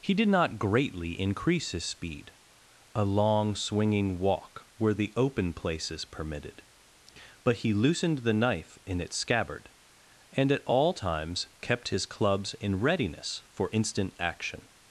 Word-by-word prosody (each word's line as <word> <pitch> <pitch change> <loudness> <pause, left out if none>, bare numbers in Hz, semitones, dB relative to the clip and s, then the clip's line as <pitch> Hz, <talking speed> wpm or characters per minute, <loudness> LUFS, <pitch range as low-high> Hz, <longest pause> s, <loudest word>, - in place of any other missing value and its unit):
He 195 - +2
did 225 +2 +4
not 170 - +4
greatly 100 -7 0
increase 130 - 0
his 85 -2 -4
speed, 80 -4 -7 0.6
a 105 - +2
long 105 +1 +3
swinging 105 -2 +1
walk 95 +2 -2
where 110 -1 +3
the 105 0 -2
open 120 -9 +1
places 80 0 -4
permitted, 75 -2 -10 0.8
but 125 -1 +3
he 115 - +1
loosened 155 - +3
the 115 -3 +2
knife 110 -5 0
in 90 -2 -3
its 85 - -6
scabbard - - 0 0.6
and 135 +1 +3
at 140 - +2
all 140 +9 +4
times 85 - -3
kept 120 0 -1
his 95 0 0
clubs 100 0 0
in 100 -2 -2
readiness - - 0
for - - -3
instant 110 -3 0
action. - - -4
105 Hz, 145 wpm, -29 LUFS, 95-120 Hz, 0.8 s, did